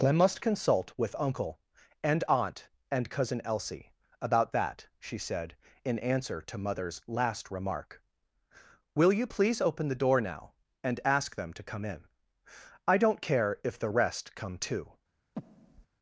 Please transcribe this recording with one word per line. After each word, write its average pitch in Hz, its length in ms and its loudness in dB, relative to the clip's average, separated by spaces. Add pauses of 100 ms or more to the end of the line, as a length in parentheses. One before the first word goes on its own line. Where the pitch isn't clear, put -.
"I 135 80 6
must 175 300 4
consult 139 560 2
with 110 220 -2
uncle 131 400 -2 (420)
and 156 260 0
aunt 120 420 0 (200)
and 123 180 0
Cousin 120 380 -2
Elsie 104 480 -4 (260)
about 117 320 2
that," 98 360 -2 (120)
she - 200 -8
said 82 360 -6 (280)
in 120 160 -2
answer 123 420 -2
to - 160 -12
mother's 95 520 -4
last 117 420 -2
remark. 92 500 -6 (920)
"Will 175 180 6
you 226 140 0
please 220 380 0
open 156 260 0
the 131 60 0
door 131 260 4
now 90 320 -6 (320)
and 123 180 0
ask 135 320 2
them 85 200 -6
to - 80 -12
come 104 240 -6
in? 80 180 -6 (840)
I 185 120 4
don't 214 240 2
care 110 420 2
if 120 140 -4
the 110 100 -2
rest 104 480 0
come 92 240 -8
too." - 400 -6 (1040)